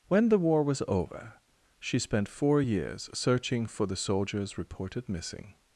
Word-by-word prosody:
"When 210 +6 +5
the 215 -2 +7
war 160 -3 +4
was 140 -2 0
over, 95 -4 -3 0.4
she 130 - -1
spent 105 -4 -1
four 145 +4 +3
years 110 -9 -2
searching 125 -2 +1
for 105 -1 -3
the 95 0 -5
soldiers 100 +1 -2
reported 95 +8 -8
missing. 90 -5 -8
115 Hz, 155 wpm, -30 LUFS, 100-145 Hz, 0.4 s, the